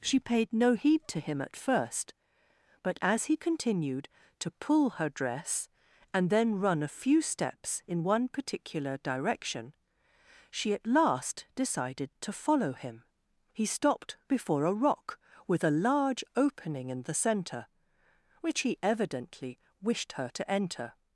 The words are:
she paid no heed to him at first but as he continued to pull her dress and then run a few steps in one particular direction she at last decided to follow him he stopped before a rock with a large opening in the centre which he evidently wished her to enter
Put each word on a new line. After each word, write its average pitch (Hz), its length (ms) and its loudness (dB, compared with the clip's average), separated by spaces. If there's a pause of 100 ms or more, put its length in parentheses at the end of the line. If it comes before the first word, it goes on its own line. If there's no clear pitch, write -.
she - 180 2
paid 226 320 0
no 240 220 4
heed 302 360 4
to - 100 -4
him 147 220 -4
at - 140 -8
first - 580 -2 (680)
but 185 200 -2
as 208 240 2
he 311 120 2
continued 170 720 -2 (300)
to - 100 -6
pull 294 420 2
her 156 180 -2
dress - 600 -4 (440)
and 180 160 4
then 214 300 4
run 180 220 2
a 147 140 -4
few 302 260 4
steps - 680 -4
in 170 160 -2
one 220 240 2
particular - 720 -6
direction 135 760 -4 (760)
she - 240 -2
at - 140 -4
last 233 580 2 (100)
decided 139 540 -4 (120)
to 208 120 -8
follow 247 400 2
him 117 300 -12 (500)
he 214 140 -2
stopped - 500 0 (100)
before 156 380 0
a 180 80 2
rock - 460 0 (260)
with 175 180 2
a 151 140 4
large 269 460 2 (120)
opening 147 540 -2
in 127 140 -6
the 160 100 -6
centre 180 540 -2 (720)
which 330 200 -2
he 226 200 -2
evidently 143 800 -2 (240)
wished - 300 -2
her 127 160 -6
to - 220 -6
enter 180 440 -2 (200)